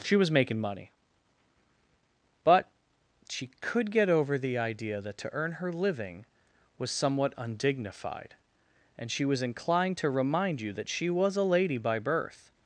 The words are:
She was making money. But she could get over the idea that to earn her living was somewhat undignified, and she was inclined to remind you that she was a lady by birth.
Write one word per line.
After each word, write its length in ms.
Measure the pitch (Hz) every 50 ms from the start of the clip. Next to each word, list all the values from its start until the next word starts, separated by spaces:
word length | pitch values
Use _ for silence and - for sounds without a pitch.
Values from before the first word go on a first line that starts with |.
| -
She 120 | - 202
was 160 | 202 190 160
making 280 | 156 139 127 - 113 110
money. 320 | 110 101 101 92 98 - _ _ _ _ _ _ _ _ _ _ _ _ _ _ _ _ _ _ _ _ _ _ _ _ _ _ _ _ _ _ _
But 240 | 156 175 185 - _ _ _ _ _ _ _ _ _ _ _ _ -
she 200 | - - 131 127 _ _
could 300 | - - - 233 233 208
get 180 | 202 226 208 185
over 280 | 170 160 147 139 143
the 200 | 135 131 131 123
idea 440 | 120 117 113 113 107 110 107 104 101
that 160 | 101 104 101 -
to 100 | - - -
earn 200 | 143 156 170 165
her 180 | 156 180 180
living 540 | 170 165 185 202 170 120 104 92 85 87 110 _ _ _ _ _ _ _ _ _ _
was 140 | _ 127 -
somewhat 420 | - - 147 139 139 139 139 139 -
undignified, 960 | - 120 117 113 104 - 139 139 131 110 98 - - - 82 71 - - - - _ _ _ _ _ _ _ _ _ _ _ _
and 140 | - 117 113
she 120 | - - 143
was 180 | 139 139 123
inclined 560 | 127 123 117 - - - 170 175 185 185 185
to 120 | - - 147
remind 500 | 131 135 131 135 151 175 196 190 160 123
you 140 | 107 104 98
that 160 | 101 107 -
she 200 | - - 165 175
was 280 | 175 175 190 196 190
a 60 | 202 196
lady 340 | 190 175 180 190 180 139
by 220 | 120 110 117 113 113
birth. 520 | 110 135 160 160 - - - - - - _ _ _